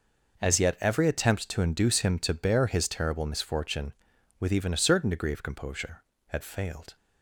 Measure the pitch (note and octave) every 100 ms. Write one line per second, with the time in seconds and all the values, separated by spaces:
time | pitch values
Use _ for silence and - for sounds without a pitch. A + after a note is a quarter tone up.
0 | _ _ _ _ F#2+ F2+ F2+ - G2+ A2
1 | D#3+ - A#2 G#2 - - F2 D#2+ A2+ -
2 | G2 F2 - D#2+ F#2+ A#2 B2+ F2+ - -
3 | D#2+ D#2 D2+ D2+ - D#2 D2+ D2 D2 -
4 | _ _ _ _ F#2 G2 F#2 E2 - F#3
5 | B2+ E2+ D#2 C#2+ - C#2+ C2+ C#2+ - E2
6 | _ _ _ D2+ - - F#2+ D2+ - -
7 | _ _